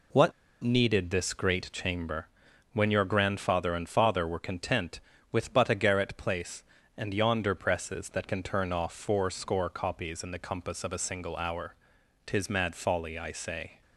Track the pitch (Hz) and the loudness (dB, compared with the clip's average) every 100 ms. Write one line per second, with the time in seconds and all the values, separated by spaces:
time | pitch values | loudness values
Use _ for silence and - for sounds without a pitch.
0 | _ 123 160 - _ _ 120 123 120 107 | _ 6 6 4 _ _ 2 4 6 4
1 | 87 92 - - 95 90 - - 92 87 | 2 0 0 0 2 2 -2 -4 -2 -2
2 | 82 78 - _ - _ _ 107 107 104 | -4 -6 -6 _ -20 _ _ 0 4 4
3 | 95 104 98 101 - 92 90 85 85 - | 4 4 2 0 2 2 2 -2 0 4
4 | 110 90 82 85 - 90 - 127 87 - | 4 4 -2 -4 -6 -8 -2 -2 -2 -12
5 | - _ _ 117 - 127 117 104 107 98 | -20 _ _ -2 2 2 4 4 4 4
6 | 98 - - 90 87 - _ _ _ - | 0 -4 -4 -4 -6 -14 _ _ _ -8
7 | 104 98 110 113 104 92 - 90 - - | -4 2 2 2 0 0 0 0 -2 -8
8 | - 95 - 95 90 101 90 87 82 - | -6 -8 -4 -6 -2 -2 0 -2 -2 -6
9 | - 101 92 - - 95 87 - 95 85 | 0 0 0 -4 -4 -2 -2 -4 -6 -4
10 | 87 82 92 90 - 92 92 87 92 90 | -8 -8 -10 -10 -8 -6 -6 -6 -6 -6
11 | - 90 85 80 85 85 78 - _ _ | -6 -6 -6 -4 -4 -4 -8 -14 _ _
12 | _ _ - 107 90 98 90 - 101 87 | _ _ -4 -2 0 -2 -2 -2 -2 -2
13 | 82 82 82 - - 82 - - _ | -4 -8 -10 -8 -8 -8 -10 -16 _